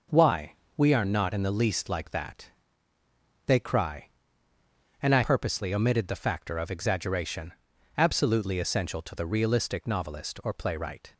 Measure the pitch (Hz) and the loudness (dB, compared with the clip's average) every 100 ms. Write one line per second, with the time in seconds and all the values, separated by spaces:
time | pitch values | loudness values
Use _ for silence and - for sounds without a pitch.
0 | _ 151 156 82 76 _ _ - 147 131 | _ 6 6 4 -6 _ _ 2 4 4
1 | 98 104 92 101 98 101 117 - - 85 | 2 0 0 0 0 2 0 0 -4 -6
2 | - 85 71 - - _ _ _ _ _ | -4 -6 -8 -14 -20 _ _ _ _ _
3 | _ _ _ _ - 127 - 120 82 73 | _ _ _ _ 2 2 2 0 0 -6
4 | - _ _ _ _ _ _ _ _ _ | -16 _ _ _ _ _ _ _ _ _
5 | 139 135 113 135 104 - 95 101 117 117 | 2 2 4 0 0 -4 -2 0 2 2
6 | 92 95 - 87 - 82 82 87 - 92 | -2 -4 -2 -4 -6 -6 -4 -4 -2 -2
7 | 95 92 80 - 82 - _ _ _ - | -2 -4 -4 -8 -10 -16 _ _ _ 0
8 | 160 - 135 113 95 92 85 104 87 80 | 2 2 2 2 2 -2 0 -2 -2 -6
9 | - - 85 110 110 117 - 117 - 101 | -8 -8 -2 0 2 0 0 -4 -2 -4
10 | 80 76 - - 113 - 101 80 78 69 | -4 -8 -10 -8 -8 -4 -4 -4 -6 -10
11 | - | -18